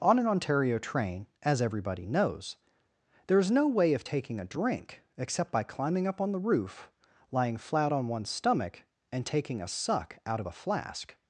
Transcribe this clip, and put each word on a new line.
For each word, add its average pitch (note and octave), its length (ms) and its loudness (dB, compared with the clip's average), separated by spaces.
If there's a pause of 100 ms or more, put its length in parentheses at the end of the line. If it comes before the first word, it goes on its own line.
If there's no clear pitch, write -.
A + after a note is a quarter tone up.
On G#3 160 6
an B3 80 2
Ontario C#3+ 540 2
train, G2+ 480 -4 (140)
as D3 180 2
everybody G2 460 -2
knows, A#2+ 500 0 (720)
there F#3+ 120 6
is F#3+ 140 4
no D4 160 6
way F#3+ 240 4
of B2+ 120 0
taking A#2+ 360 -4
a F#2+ 60 -4
drink D3+ 580 -4 (160)
except - 320 -4
by A2 140 0
climbing F3 420 -2
up F#3+ 140 -4
on G3 100 0
the G3 80 -2
roof, F3+ 540 -2 (400)
lying A#2+ 260 0
flat D3+ 340 0
on C3+ 140 0
one's A#2 240 -2
stomach, D3 540 0 (280)
and B2+ 140 -4
taking C#3 340 -2
a F2 60 -6
suck - 580 -4
out A2+ 160 -2
of F#2+ 80 -4
a F2 60 -4
flask. - 640 -6 (140)